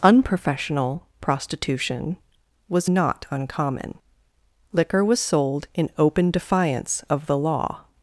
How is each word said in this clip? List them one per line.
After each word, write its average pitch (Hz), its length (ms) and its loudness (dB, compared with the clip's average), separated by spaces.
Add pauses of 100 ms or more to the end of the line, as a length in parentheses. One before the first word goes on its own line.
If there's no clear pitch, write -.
Unprofessional 156 1000 2 (180)
prostitution 139 960 -4 (500)
was 175 220 0
not 180 440 0
uncommon. 139 680 -6 (720)
Liquor 190 320 0
was 226 160 2
sold 143 560 -2
in 165 240 -2
open 175 320 4
defiance 175 800 -2
of 151 180 -2
the 143 100 0
law. 147 440 -2 (220)